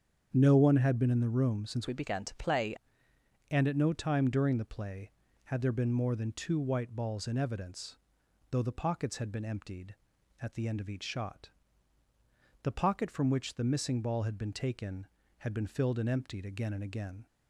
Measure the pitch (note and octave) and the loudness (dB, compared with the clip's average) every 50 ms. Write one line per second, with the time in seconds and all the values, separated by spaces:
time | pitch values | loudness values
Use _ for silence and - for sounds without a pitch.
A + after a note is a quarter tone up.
0 | _ _ _ _ _ _ - B2+ C3+ C#3 C#3 C3+ C#3+ D3 C#3+ C3+ B2+ C3+ C3 A#2 | _ _ _ _ _ _ 4 6 8 8 10 10 8 8 8 6 6 4 4 4
1 | B2+ B2 B2 A#2+ A#2 A#2 A2+ B2+ C3+ B2+ A2 G#2 G#2 - - B2 A2+ - A#2+ - | 4 4 4 4 2 2 2 2 2 2 2 0 -4 -4 -4 -4 -4 -2 -6 -6
2 | D3 - G#2 F#2+ G2 - - - - E3+ D3+ B2+ A2+ G#2+ A2 - _ _ _ _ | -4 -2 -4 -4 -4 -8 -10 -6 -2 0 2 2 0 -2 -6 -10 _ _ _ _
3 | _ _ _ _ _ _ _ _ _ _ D3+ C#3+ C3+ C#3 C#3+ C#3+ D3 D#3+ E3 - | _ _ _ _ _ _ _ _ _ _ 2 4 4 4 4 4 4 2 2 0
4 | - D#3+ D3+ C#3 C3+ B2+ A#2+ C3+ C#3 C#3 C3 A#2 A2 _ - - G#2 G2+ F#2+ G2 | -2 0 2 4 4 4 4 4 2 4 2 0 -2 _ -8 -8 -8 -8 -8 -10
5 | G2 - _ _ _ _ _ _ _ - C3+ B2+ A#2 C3 A#2 A#2 B2 A#2+ A#2+ A#2+ | -12 -14 _ _ _ _ _ _ _ -6 -4 0 0 0 2 2 2 2 2 2
6 | B2 B2 B2 A2 A2 A2 A2+ - - - E3+ D#3 C#3+ B2+ C3 B2 A#2+ A#2+ A#2 A#2 | 2 0 0 0 -2 -4 -4 -6 -4 -2 0 0 0 0 0 -2 -2 -4 -6 -4
7 | A#2 A2+ A2 G#2 - A#2+ A#2 B2+ C#3+ B2 A2+ G2 F#2 F2+ F2+ - - - - _ | -4 -4 -4 -4 -4 -2 -2 0 0 -2 -2 -6 -8 -10 -10 -12 -14 -14 -16 _
8 | _ _ _ _ _ _ _ _ _ _ - B2+ A#2 B2 A#2+ - - E3 E3+ _ | _ _ _ _ _ _ _ _ _ _ -2 0 0 0 -4 -2 -2 -2 -2 _
9 | - A#2 - - A#2 G#2+ G2+ A2+ G#2+ A2 A2 G2+ - - F#2+ F2+ F#2 F#2+ G2 _ | -4 -6 -4 -4 -6 -4 -4 -4 -4 -4 -4 -6 -6 -10 -12 -12 -12 -14 -16 _
10 | _ _ _ _ _ _ _ _ - A2+ _ - A2+ A2+ A2 G#2 G2+ G2+ G2+ F#2 | _ _ _ _ _ _ _ _ -10 -8 _ -4 -2 -2 -2 -4 -4 -6 -8 -8
11 | - - - B2+ A2+ F#2+ - - - - _ _ _ _ _ _ _ _ _ _ | -8 -8 -6 -6 -6 -6 -8 -14 -20 -20 _ _ _ _ _ _ _ _ _ _
12 | _ _ _ _ _ _ _ _ _ _ _ _ - C#3+ - - - F#3+ G3 - | _ _ _ _ _ _ _ _ _ _ _ _ -6 -6 -2 0 0 0 0 0
13 | A3+ F3 - - C#3+ C3 C3+ C3+ - - - - A#2+ A#2+ C#3+ C#3+ - - C3 A#2+ | -4 -6 -2 0 2 2 2 2 -2 -6 -6 -2 0 0 0 0 0 -2 -2 -2
14 | A2 A#2+ A#2 A#2 A2 A2+ G#2+ G2 A2 G#2+ G2+ - - C3 A#2+ - A2 G2 F#2+ F#2 | 0 -2 -2 0 0 -2 -4 -4 -6 -6 -6 -4 -4 -4 -4 -4 -8 -8 -8 -8
15 | F#2+ _ _ _ _ _ _ _ - A#2+ G#2 A2+ G#2+ G2+ - - C3+ B2+ B2 A#2 | -10 _ _ _ _ _ _ _ -8 -6 -2 -2 -4 -2 -2 0 0 0 0 0
16 | A2 A#2+ B2+ C3 B2+ - - G2 F#2 G2+ G2 G2+ A#2 G#2+ G#2 G2 G2+ G2 G2 A2+ | 0 0 0 0 -2 -4 -10 -8 -8 -8 -6 -4 -4 -4 -4 -4 -6 -6 -6 -6
17 | G#2 F#2+ F2+ G2 A2+ _ _ _ _ | -6 -6 -10 -14 -16 _ _ _ _